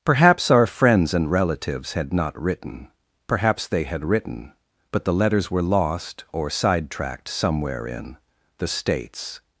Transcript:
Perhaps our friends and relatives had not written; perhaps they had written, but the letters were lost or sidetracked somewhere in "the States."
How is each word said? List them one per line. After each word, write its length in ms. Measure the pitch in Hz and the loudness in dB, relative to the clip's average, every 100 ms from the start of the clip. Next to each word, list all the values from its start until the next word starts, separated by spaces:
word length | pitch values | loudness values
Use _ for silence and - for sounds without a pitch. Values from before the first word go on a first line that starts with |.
Perhaps 460 | - 131 175 175 - | 2 6 6 6 4
our 160 | 123 | 4
friends 480 | 113 - 127 107 80 | 4 4 6 6 4
and 160 | 90 76 | 2 2
relatives 640 | 92 90 73 - 65 67 | 2 0 -2 -4 -6 -6
had 180 | 92 71 | -6 -2
not 280 | 90 76 60 | -2 -2 -4
written; 480 | 82 90 - 57 64 _ _ _ - | -4 -4 -8 -14 -16 _ _ _ -6
perhaps 400 | 117 110 - - | 0 2 0 -2
they 160 | 90 | -2
had 200 | 76 80 | -2 -6
written, 480 | 76 110 - 58 62 _ _ _ _ | -2 -2 -2 -12 -14 _ _ _ _
but 140 | 104 | -4
the 80 | 95 | 0
letters 380 | 90 107 104 92 | 2 2 2 0
were 100 | 92 | -2
lost 640 | 87 98 82 85 - - - | 0 0 0 -4 -10 -18 -10
or 160 | 82 76 | -6 -6
sidetracked 800 | - 107 87 73 - 69 64 - | 0 0 0 -2 -8 -8 -10 -12
somewhere 560 | - 95 78 73 62 | -4 -2 -2 -4 -6
in 320 | 58 60 58 64 _ _ _ _ | -8 -10 -12 -18 _ _ _ _
"the 100 | 85 | -6
States." 760 | - - 73 57 - - - _ _ | -4 -4 -4 -6 -16 -16 -16 _ _